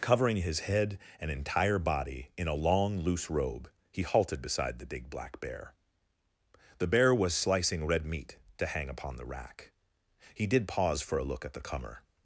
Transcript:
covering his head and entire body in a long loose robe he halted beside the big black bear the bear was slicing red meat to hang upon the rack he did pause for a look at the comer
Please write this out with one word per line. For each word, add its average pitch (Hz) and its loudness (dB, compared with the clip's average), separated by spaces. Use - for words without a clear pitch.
covering 120 6
his 85 0
head 104 2
and 76 -4
entire 85 0
body 71 -2
in 85 -4
a 78 0
long 95 2
loose 85 -2
robe 65 -2
he 92 -4
halted 90 2
beside 64 -4
the 65 -10
big 64 -10
black - -10
bear - -10
the 87 0
bear 123 6
was 92 4
slicing 92 0
red 82 2
meat 78 -6
to - -2
hang 76 -6
upon 65 -8
the 60 -10
rack 62 -12
he 107 -2
did 113 4
pause 82 2
for - -2
a 67 0
look 65 -4
at 65 -10
the 60 -10
comer 62 -8